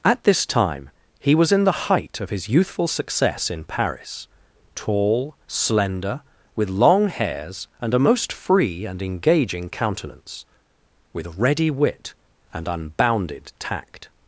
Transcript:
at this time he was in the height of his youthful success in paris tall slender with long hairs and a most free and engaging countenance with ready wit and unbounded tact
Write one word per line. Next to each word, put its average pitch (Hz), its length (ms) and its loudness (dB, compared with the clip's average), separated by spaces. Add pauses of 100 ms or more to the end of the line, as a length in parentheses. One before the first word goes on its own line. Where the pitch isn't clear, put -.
at 226 200 2
this - 220 4
time 76 440 0 (300)
he 143 160 4
was 160 160 4
in 202 120 4
the 196 80 4
height - 480 -2
of 101 120 -6
his 98 180 -4
youthful 170 380 2
success - 640 -2
in 80 120 -4
paris - 640 -6 (460)
tall 110 600 0 (100)
slender 98 760 -2 (340)
with 104 140 0
long 147 380 4
hairs 82 640 -6 (120)
and 113 120 -2
a 123 60 2
most 202 340 2
free 107 520 0
and 92 180 -6
engaging 92 640 0
countenance - 760 -6 (680)
with 82 240 -8
ready 147 340 2
wit 139 440 -2 (380)
and 82 160 -6
unbounded 85 920 -2
tact - 500 -8 (200)